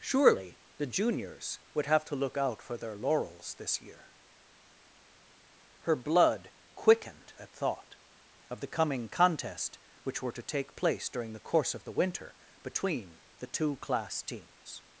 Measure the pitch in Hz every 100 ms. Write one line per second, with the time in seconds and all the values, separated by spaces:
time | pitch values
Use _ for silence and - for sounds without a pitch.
0 | - 262 277 113 95 - - - 139 139
1 | 226 156 92 73 - - - 151 147 156
2 | - 139 135 139 139 110 - 120 113 104
3 | 127 156 92 85 - - 107 - 107 80
4 | - - - - - - - - - -
5 | - - - - - - - - - 143
6 | 131 170 151 107 - - - - - 226
7 | - - - - 104 - 135 - - -
8 | - - - - - 113 135 - 156 135
9 | 113 - 180 160 107 90 - - - -
10 | - - 127 120 - 143 135 - 180 113
11 | - 127 113 110 - 160 135 113 - 107
12 | 185 180 - - - - 127 - 190 143
13 | 92 82 - - 123 - 156 139 - 120
14 | 101 - - 113 82 - - - - -